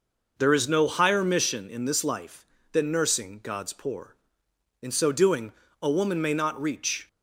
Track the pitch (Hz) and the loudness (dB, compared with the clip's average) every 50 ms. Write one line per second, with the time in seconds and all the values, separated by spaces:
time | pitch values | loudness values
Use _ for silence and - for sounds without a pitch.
0 | _ _ _ _ _ _ _ _ 135 139 147 147 120 135 160 156 156 - - - | _ _ _ _ _ _ _ _ 4 4 4 4 2 2 2 2 2 2 2 2
1 | 175 185 202 202 190 185 180 170 - - - 117 95 98 117 120 123 131 151 - | 2 2 4 2 2 2 2 2 0 0 -4 -6 -10 -10 -8 -4 -4 -2 -2 0
2 | - 147 123 98 87 80 - - _ _ _ _ _ _ - 165 151 147 160 165 | -2 -2 -4 -4 -8 -14 -20 -20 _ _ _ _ _ _ -2 0 0 0 0 0
3 | 156 - - - 104 92 101 107 - 117 104 101 98 - - - - 139 113 87 | 0 0 0 -2 -4 -10 -14 -14 -8 -8 -6 -6 -6 -10 -12 -8 -6 -6 -6 -6
4 | - - _ _ _ _ _ _ _ _ _ _ _ _ _ _ - 127 123 - | -12 -16 _ _ _ _ _ _ _ _ _ _ _ _ _ _ -10 -6 -2 0
5 | 165 151 135 123 185 196 170 123 113 107 - _ _ _ _ _ - 147 143 180 | 0 2 4 4 4 4 4 0 -4 -10 -14 _ _ _ _ _ -2 0 2 2
6 | 202 202 180 165 156 151 151 156 156 156 - 131 143 156 123 - - - - - | 0 0 0 -2 0 0 0 0 0 -2 -2 -2 -4 -4 -4 -4 -4 -6 -6 -6
7 | - _ _ _ | -10 _ _ _